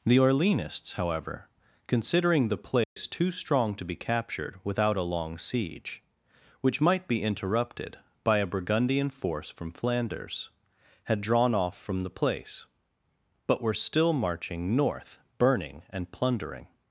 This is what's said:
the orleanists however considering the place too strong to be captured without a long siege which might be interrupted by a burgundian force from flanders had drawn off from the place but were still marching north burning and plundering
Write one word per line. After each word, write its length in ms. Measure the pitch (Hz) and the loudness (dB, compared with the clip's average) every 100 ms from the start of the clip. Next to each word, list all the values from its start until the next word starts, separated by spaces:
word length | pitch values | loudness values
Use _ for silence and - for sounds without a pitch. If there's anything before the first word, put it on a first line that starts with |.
the 140 | 113 127 | 6 6
orleanists 760 | 131 135 190 147 76 - - | 6 4 2 2 -2 -6 -8
however 540 | - 87 80 78 76 - _ _ _ | -2 -2 -2 -4 -12 -14 _ _ _
considering 640 | - 123 - 175 175 165 117 | -2 0 2 0 2 2 2
the 100 | - | -2
place 480 | - 127 110 - | 0 0 0 -4
too 240 | - - 180 | -12 -2 -2
strong 460 | 175 - 139 113 | -2 0 2 2
to 100 | 101 | -2
be 100 | 87 | -6
captured 640 | 87 - 117 113 - 73 92 | -6 -2 -2 -2 -8 -8 -6
without 340 | 101 98 107 98 | -4 0 2 2
a 60 | |
long 340 | 87 87 80 82 | 0 -2 -4 -6
siege 640 | - 123 85 - - - _ _ _ _ _ _ | -4 -2 -4 -8 -14 -16 _ _ _ _ _ _
which 200 | 135 - | -2 2
might 260 | 156 185 - | 2 2 0
be 140 | 117 | 0
interrupted 800 | 107 101 95 113 120 - - - _ _ | 0 -2 -2 -2 -2 -8 -10 -12 _ _
by 160 | 117 107 | 0 2
a 80 | 98 | 0
burgundian 640 | 98 90 107 123 135 139 | -2 0 2 2 2 -2
force 400 | - 90 78 - | -2 -4 -4 -8
from 200 | - 82 | -10 -10
flanders 760 | - - 123 117 82 50 - - _ _ _ _ _ | -4 -2 0 -2 -6 -8 -12 -12 _ _ _ _ _
had 180 | - 110 | -2 -2
drawn 320 | 104 117 123 | 2 4 4
off 240 | 107 90 - | 4 0 -2
from 220 | - 95 | -4 -2
the 100 | 92 | -4
place 560 | - 139 95 - - - _ _ _ _ _ _ _ | 0 -2 0 -8 -16 -16 _ _ _ _ _ _ _
but 160 | - 131 | 0 0
were 140 | 113 | 2
still 360 | 104 - 156 165 | -2 -2 2 2
marching 640 | 151 95 85 - 85 90 | 2 0 -2 -6 -4 0
north 440 | 123 135 67 - - _ _ | 2 2 -2 -12 -20 _ _
burning 460 | 127 123 73 69 - | 4 4 -2 -12 -10
and 220 | 95 87 | -6 -6
plundering 560 | - 127 117 76 65 - _ _ | -2 0 0 -4 -10 -16 _ _